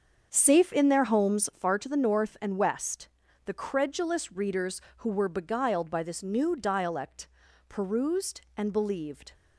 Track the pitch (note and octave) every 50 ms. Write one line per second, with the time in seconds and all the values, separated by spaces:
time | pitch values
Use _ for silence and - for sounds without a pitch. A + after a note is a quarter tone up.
0 | _ _ _ _ _ _ - - - C#4+ C#4 E4+ F4+ - - C#4+ C#4+ C#4 C4+ C4+
1 | C4+ G#3+ A3+ G#3+ G3+ G3 G#3 G#3 G#3 - _ - - F#3 F#3+ G3+ - C4 D4 D4
2 | C4 G#3+ G#3 G#3+ G#3+ G#3 - - G#3 G3+ F#3+ F#3 G3+ E3+ - D#3 - - - _
3 | - _ _ _ _ _ _ _ _ - F#3 - - - - C4+ C#4 C4+ - -
4 | F4 E4 E4+ E4 - - F3+ F3+ G3+ G3 F#3 F#3+ F3+ F#3 - - - - - _
5 | - A#3 G3+ G3 G3+ F#3+ D#3+ F#3+ E3 - A3 A#3+ C4+ B3 G3+ E3+ E3+ D#3 E3+ E3
6 | E3 E3+ E3 - G3 F#3+ G3+ A#3+ D4 E4+ F4 C#4 G3+ G3+ G3 G3 F3+ E3+ E3 D3
7 | C3+ _ _ - - _ _ _ _ _ _ _ _ _ - - G3 F#3 G#3 A#3
8 | C4+ D4+ F4 F#4+ F#4+ - - - _ _ _ - G#3 G#3+ F#3 G#3+ G#3+ G3+ G3+ F3
9 | D#3 D3+ C#3 - - - - _ _ _ _